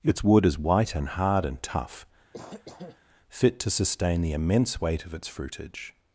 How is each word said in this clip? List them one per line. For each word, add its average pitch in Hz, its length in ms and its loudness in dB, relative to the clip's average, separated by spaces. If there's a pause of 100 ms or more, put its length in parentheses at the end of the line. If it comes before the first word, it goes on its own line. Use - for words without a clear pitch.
Its - 200 2
wood 104 240 8
is 71 100 2
white 90 380 2
and 73 140 -2
hard 95 360 0
and 65 160 -6
tough, - 460 -8 (1200)
fit - 300 2
to - 140 -4
sustain 87 500 0
the 80 120 -2
immense 90 460 0
weight 82 240 -2
of 82 120 -12
its - 120 -12
fruitage. - 680 -12 (180)